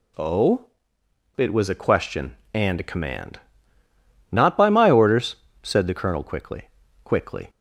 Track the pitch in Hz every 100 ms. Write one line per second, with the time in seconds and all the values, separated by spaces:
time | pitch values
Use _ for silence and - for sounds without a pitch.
0 | _ - 80 90 139 247 _ _ _ _
1 | _ _ _ - 120 110 95 92 - 98
2 | - - 67 - _ 110 101 87 85 90
3 | 73 53 - - _ _ _ _ _ _
4 | _ _ _ 107 160 - 208 214 220 120
5 | 107 117 - - _ _ - 107 90 90
6 | 95 80 - 76 - - - _ _ _
7 | - 113 - - - _